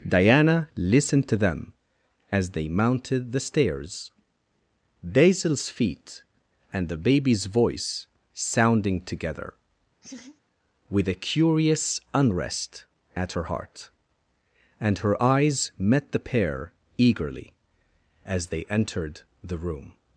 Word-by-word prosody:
Diana 150 - +6
listened 135 - +3
to 110 - +1
them 100 -5 -2 0.6
as 95 -3 0
they 80 -4 -5
mounted 125 +6 -1
the 135 - 0
stairs, 135 - -2 0.9
Basil's 170 - +3
feet - - -5 0.5
and 90 -4 -3
the 85 - -6
baby's 125 - +2
voice 115 +5 -1 0.3
sounding 105 -5 +2
together, 90 - -8 1.4
with 100 0 0
a 95 - +1
curious 155 - +1
unrest 125 -9 -1 0.3
at 90 0 -5
her - - -5
heart, - - -9 0.9
and 100 -4 0
her 105 +1 0
eyes 135 +2 +3
met 120 +10 +1
the - - +1
pair 90 - -3 0.3
eagerly 85 - +1 0.7
as 90 -3 -4
they 80 0 -6
entered 105 -7 -3 0.2
the 90 -1 -8
room. 80 -4 -9
110 Hz, 105 wpm, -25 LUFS, 90-135 Hz, 1.4 s, Diana